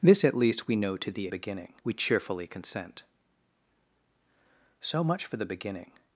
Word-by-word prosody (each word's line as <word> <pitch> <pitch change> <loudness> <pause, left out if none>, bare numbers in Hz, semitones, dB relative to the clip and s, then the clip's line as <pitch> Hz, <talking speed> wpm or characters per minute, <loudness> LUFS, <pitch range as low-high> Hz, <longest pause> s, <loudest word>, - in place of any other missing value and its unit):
This 195 0 +10
at 145 -3 +6
least 120 -2 +3
we 115 - +3
know 100 -3 0
to - - -4
the 100 -3 -5
beginning 95 0 -7
we - - -1
cheerfully 90 -1 +1
consent. - - -9 1.8
So 160 +2 +1
much 175 +3 +1
for - - -6
the 105 - -2
beginning. 95 -1 -7
105 Hz, 155 wpm, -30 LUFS, 95-150 Hz, 1.8 s, This